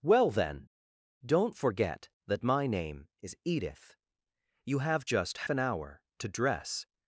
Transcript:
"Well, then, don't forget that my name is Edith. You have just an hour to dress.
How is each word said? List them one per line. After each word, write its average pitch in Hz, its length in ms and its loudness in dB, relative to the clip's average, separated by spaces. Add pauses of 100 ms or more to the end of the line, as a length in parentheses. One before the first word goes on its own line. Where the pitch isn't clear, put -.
"Well, 202 280 6
then, 80 360 0 (560)
don't 165 320 2
forget 98 540 -2 (160)
that - 180 0
my 135 220 2
name 78 420 -2 (140)
is 90 240 -14
Edith. 120 500 -4 (720)
You 135 140 0
have 151 260 -2
just - 460 -2
an 139 100 0
hour 85 440 -4 (160)
to - 80 -8
dress. 113 580 -2 (220)